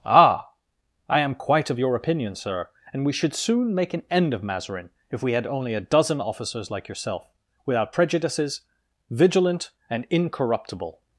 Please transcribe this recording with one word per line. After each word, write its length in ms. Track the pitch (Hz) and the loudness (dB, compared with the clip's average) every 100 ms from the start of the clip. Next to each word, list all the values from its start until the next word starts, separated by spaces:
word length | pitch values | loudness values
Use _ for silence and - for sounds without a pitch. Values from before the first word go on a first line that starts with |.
"Ah! 460 | - 131 156 85 - _ _ _ _ _ - | 6 8 8 4 -6 _ _ _ _ _ -2
I 120 | 156 | 0
am 160 | 143 | 0
quite 340 | 127 - 156 - | -4 2 2 2
of 80 | 123 | -2
your 180 | 131 | 0
opinion, 380 | 120 160 165 107 | 0 0 -2 -4
sir, 360 | 95 104 92 85 _ - | -6 -6 -6 -6 _ -10
and 120 | 139 | -4
we 60 | 143 | -2
should 240 | 143 160 | 0 -2
soon 400 | - - 233 247 | -2 0 0 0
make 180 | 185 180 | -2 -2
an 120 | 170 _ | -6 _
end 240 | 180 170 | 0 2
of 120 | 113 | 0
Mazarin 460 | 101 92 - 92 92 _ _ | -4 -6 -6 -10 -10 _ _
if 100 | 120 | -4
we 120 | 127 | -2
had 120 | 120 | -2
only 280 | 117 135 123 | -2 -6 -4
a 80 | 110 | -4
dozen 400 | 101 151 156 147 | 2 2 4 -2
officers 500 | 107 - 110 117 98 | -4 -6 -8 -8 -8
like 160 | 101 - | -10 -8
yourself, 460 | 98 117 90 _ _ _ _ | -10 -6 -8 _ _ _ _
without 300 | - 120 107 | -2 0 0
prejudices, 680 | - 170 170 160 - 147 - _ _ _ _ _ | 0 2 2 -2 -2 -4 -6 _ _ _ _ _
vigilant 600 | 117 180 190 180 175 - _ _ | 2 4 6 2 0 -8 _ _
and 160 | 117 123 | -6 -2
incorruptible." 920 | 170 170 - 123 113 - 92 85 - _ | 0 0 -2 0 0 -4 -10 -10 -12 _